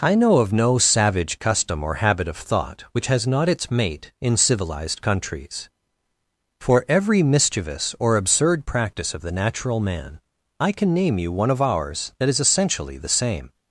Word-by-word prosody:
I 195 Hz, -, +3 dB
know 225 Hz, -4 st, +5 dB
of 110 Hz, -4 st, +1 dB
no 115 Hz, +3 st, +2 dB
savage 105 Hz, -9 st, +3 dB
custom 95 Hz, -8 st, -1 dB
or 80 Hz, +5 st, -5 dB
habit 105 Hz, -5 st, +1 dB
of 85 Hz, -, -7 dB
thought -, -, -5 dB
which 120 Hz, -, -3 dB
has 130 Hz, -2 st, 0 dB
not 135 Hz, +6 st, 0 dB
its 175 Hz, -, -1 dB
mate 100 Hz, -12 st, -3 dB
in 120 Hz, -2 st, 0 dB
civilized 80 Hz, -, +1 dB
countries. 100 Hz, -3 st, -5 dB, 0.9 s
For 125 Hz, -1 st, +2 dB
every 200 Hz, +1 st, +3 dB
mischievous 135 Hz, -, +1 dB
or 115 Hz, -2 st, +2 dB
absurd 145 Hz, -, +3 dB
practice 115 Hz, -5 st, -4 dB
of -, -, -11 dB
the 85 Hz, -, -9 dB
natural 115 Hz, +5 st, -3 dB
man 85 Hz, -, -6 dB, 0.4 s
I 200 Hz, -, +1 dB
can 200 Hz, -4 st, -1 dB
name 175 Hz, -, 0 dB
you 85 Hz, 0 st, -5 dB
one 105 Hz, +8 st, 0 dB
of 135 Hz, 0 st, -2 dB
ours 80 Hz, -, -2 dB
that 130 Hz, +1 st, 0 dB
is 140 Hz, -, +2 dB
essentially 145 Hz, -, +2 dB
the -, -, 0 dB
same. 110 Hz, -, -2 dB
115 Hz, 175 wpm, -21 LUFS, 90-135 Hz, 0.9 s, know